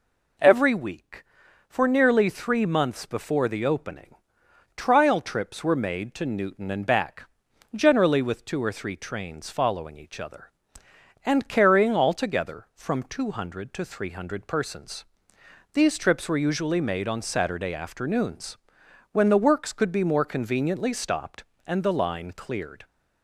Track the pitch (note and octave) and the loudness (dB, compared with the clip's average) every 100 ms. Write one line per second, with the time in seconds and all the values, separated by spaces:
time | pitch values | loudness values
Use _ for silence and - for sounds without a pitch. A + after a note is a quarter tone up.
0 | _ _ _ _ - A#3+ C#4 G#3+ A2+ E2 | _ _ _ _ 6 6 4 2 -4 -10
1 | _ - _ _ _ _ _ - B3+ C4 | _ -20 _ _ _ _ _ 0 2 4
2 | B3+ A#3 G3+ - - A#3+ G#3 D#3+ C#3 - | 6 6 2 0 -2 0 2 2 0 -4
3 | - A#2 - D3+ B2 G#2+ B2 D#3 - D2 | -8 -8 -2 0 0 0 -2 -2 -6 -14
4 | - - _ _ _ _ _ - - B3+ | -20 -20 _ _ _ _ _ -6 4 6
5 | D4+ G3 - A#2 G2 - D#3+ D#3 G2+ F2 | 6 2 -2 -6 -6 -4 -2 0 0 -4
6 | A2+ - D3+ G#2 G2 - G2 G2 G2+ A#2 | -8 -6 -6 -4 -6 -6 -6 -4 2 2
7 | E2 - - _ _ _ _ G#3+ D4+ B3+ | 0 -10 -20 _ _ _ _ 2 4 6
8 | F3+ C#3+ B2 A2+ - D#3 A2 - A2 F#2 | 4 4 0 -4 -4 -2 -2 -4 -8 -8
9 | - A2+ F#2 D#2+ - - B2 F#2+ D#2 D2 | -8 -8 -8 -12 -10 0 0 0 -8 -14
10 | D2+ - D#2+ - - _ _ - _ _ | -16 -12 -12 -12 -20 _ _ -20 _ _
11 | _ _ - C#4 - - G3 F#3+ A3 G3+ | _ _ 0 0 0 4 6 6 4 4
12 | C3+ E3+ A#3 A#2 D#2+ D#2 _ _ - C3+ | 2 0 -2 -2 -4 -12 _ _ -4 -4
13 | B2+ - B3 A#2+ F2+ F#2 A2+ - F3 - | -4 -6 -6 -4 -8 -10 -10 -10 -10 -8
14 | F#2+ F2 F2+ G2+ - D#3+ - D2+ - - | -8 -8 -8 -10 -4 -4 -4 -10 -16 -18
15 | - _ _ _ - - _ C#4 D4+ - | -18 _ _ _ -20 -20 _ 2 2 4
16 | F#3+ E3 - D3+ D3 D3+ D#3 F3 C3 F#2 | 0 0 0 0 0 -2 -2 -2 -2 -2
17 | G2+ A2+ G#2+ A#2+ F2 F2 F#2 E2 E2 - | -2 -4 -4 -2 -2 -2 -6 -6 -10 -8
18 | C3 A3+ E3 D#2+ - - _ _ _ - | -4 -2 -4 -6 -16 -18 _ _ _ -20
19 | _ G#3 G#3 G3+ B3 D4 - - G#3 G3 | _ 2 4 6 6 4 -2 -4 -2 0
20 | F3+ D3+ D3 C#3 A2 B2+ D3 F#3 A#3 A#3 | 2 0 0 -4 -2 0 0 -2 -4 -4
21 | - D#2 C#2 - - _ - F3+ F#3 F3 | -4 -4 -4 -18 -20 _ -4 -2 0 0
22 | F2 E2+ F2 - - A#2 D2+ C#2 - _ | -2 -2 -10 -12 -8 -6 -6 -14 -20 _
23 | _ _ | _ _